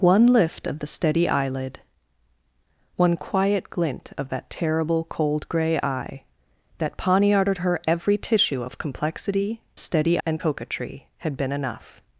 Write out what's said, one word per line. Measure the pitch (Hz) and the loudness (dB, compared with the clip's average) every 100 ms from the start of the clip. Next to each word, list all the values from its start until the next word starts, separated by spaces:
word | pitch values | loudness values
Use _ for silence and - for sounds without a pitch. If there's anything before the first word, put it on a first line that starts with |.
One | 175 196 240 | 6 6 6
lift | 247 160 - | 6 2 -2
of | - 151 | -10 -6
the | 151 | -8
steady | - 156 156 165 | -2 0 2 2
eyelid, | 139 135 131 131 - _ _ _ _ _ _ _ _ _ _ _ | 0 -2 -4 -8 -10 _ _ _ _ _ _ _ _ _ _ _
one | - 175 170 | 0 2 2
quiet | - 190 196 202 - | 0 0 2 0 -2
glint | - 165 - - - | -2 -2 -4 -10 -8
of | 139 | -6
that | 135 - | -6 -8
terrible | - 160 156 156 165 | -4 -2 0 0 0
cold | 160 - 151 151 - | -2 -2 0 0 -2
gray | 160 160 160 | -2 0 0
eye, | 139 131 - 139 _ _ _ _ _ _ | -2 -4 -8 -12 _ _ _ _ _ _
that | 151 - | -6 -2
poniarded | 190 185 202 202 190 190 | 2 4 4 4 2 0
her | 180 175 - | 0 0 0
every | 170 - 208 | 0 2 0
tissue | - 214 - 131 | 2 2 2 -2
of | 123 - | -6 -6
complexity, | 147 - 151 - - 190 202 226 _ - | -8 -4 -4 -4 -2 0 -2 -4 _ -10
steady, | - 156 156 170 | 0 2 2 2
and | - 160 | 0 0
coquetry, | 165 143 - - 120 135 _ _ | -2 -2 -6 -8 -8 -10 _ _
had | 160 135 | -6 -2
been | 135 | -2
enough. | 143 135 110 - - _ | -2 -4 -6 -16 -20 _